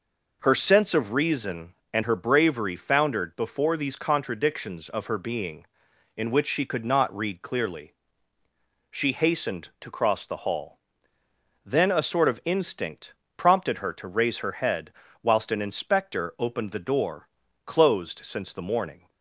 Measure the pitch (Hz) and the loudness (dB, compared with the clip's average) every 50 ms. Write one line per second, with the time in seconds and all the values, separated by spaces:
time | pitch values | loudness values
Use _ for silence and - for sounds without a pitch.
0 | _ _ _ _ _ _ _ _ - 370 - - - - 196 214 - - - 156 | _ _ _ _ _ _ _ _ 4 4 4 4 6 6 6 6 6 4 2 0
1 | 113 101 110 139 156 165 156 131 107 101 87 85 82 85 _ _ _ _ - 110 | 0 2 0 0 0 0 -2 -2 -2 -6 -6 -8 -10 -14 _ _ _ _ -2 -2
2 | 110 117 113 95 85 120 135 147 165 160 135 120 107 95 90 92 - - 139 143 | 0 2 0 0 2 4 4 6 6 4 2 0 -4 -4 -6 -8 -2 2 2 4
3 | 151 151 120 104 90 87 _ - 117 - - - 143 160 165 156 147 139 - - | 4 2 0 -2 -4 -4 _ -6 -6 -4 -2 -2 0 0 0 -2 -4 -8 -8 -6
4 | - - 147 143 139 - 117 107 139 151 147 - - 107 90 82 - - - 110 | -2 0 0 0 0 -4 -4 -2 -2 -2 -2 -2 -10 -8 -10 -10 -12 -8 -8 -8
5 | 98 - 113 101 87 113 120 117 98 85 78 73 - _ _ _ _ _ _ _ | -4 -4 -6 -4 -4 -6 -6 -6 -6 -8 -10 -14 -20 _ _ _ _ _ _ _
6 | _ _ _ - 113 113 120 143 143 - - - 139 - - 120 110 117 135 139 | _ _ _ -6 -4 0 0 0 0 0 -4 -4 -4 -4 -4 -6 -2 0 2 2
7 | 127 - 107 101 110 107 95 87 - - 131 123 117 98 85 78 73 - _ _ | 2 0 -2 -4 -4 -6 -6 -8 -10 -6 -4 -2 -2 -4 -4 -10 -12 -16 _ _
8 | _ _ _ _ _ _ _ _ _ _ _ _ _ _ _ _ _ _ - - | _ _ _ _ _ _ _ _ _ _ _ _ _ _ _ _ _ _ -8 -2
9 | - 139 127 - 160 165 170 - - 117 98 87 78 - _ _ - 113 - - | -2 -2 0 2 0 0 0 0 -4 -6 -6 -8 -12 -16 _ _ -16 -16 -4 0
10 | 123 107 98 - - _ 90 - - 101 87 78 76 78 _ _ _ _ _ _ | 2 2 2 0 -4 _ -8 -4 -2 -4 -4 -4 -6 -12 _ _ _ _ _ _
11 | _ _ _ _ _ _ _ _ _ _ _ _ _ 98 110 151 180 196 190 165 | _ _ _ _ _ _ _ _ _ _ _ _ _ -2 2 2 2 4 2 0
12 | 143 - - 170 160 139 117 - _ 165 180 196 175 - - - 101 82 76 _ | 0 0 2 2 2 2 2 0 _ -2 -2 -2 -4 -6 -6 -6 -6 -6 -6 _
13 | - - _ _ _ _ _ - - 175 185 190 - 151 120 - 101 90 82 - | -20 -20 _ _ _ _ _ 2 4 4 4 6 2 -4 -4 -2 -4 -6 -6 -6
14 | - 95 90 110 117 120 107 - - 101 - - 131 120 95 82 78 - _ - | -12 -4 0 0 0 0 0 -4 -6 -6 -6 -2 -2 -2 -2 -2 -6 -14 _ -20
15 | - - _ _ - 117 110 110 - - 113 104 104 101 - - - _ 202 190 | -20 -20 _ _ 2 4 4 4 4 0 -2 -2 -2 -4 -4 -8 0 _ 0 0
16 | 190 _ - 95 85 85 - - 117 120 - 123 110 98 90 104 85 107 139 139 | 0 _ -4 -4 -4 -4 -4 -4 -4 -2 -2 -4 -6 -4 -6 -8 -4 0 0 0
17 | 107 85 76 76 - _ _ _ _ _ _ _ _ - - 160 160 143 113 95 | 0 -2 -4 -10 -16 _ _ _ _ _ _ _ _ -2 6 6 6 6 6 2
18 | 87 - - - - - - 107 92 - - - 87 92 113 117 98 78 71 85 | -2 -8 -12 -14 -14 -8 -8 -8 -8 -8 -10 -8 -4 -2 -2 -2 -2 -4 -10 -18
19 | _ _ _ _ | _ _ _ _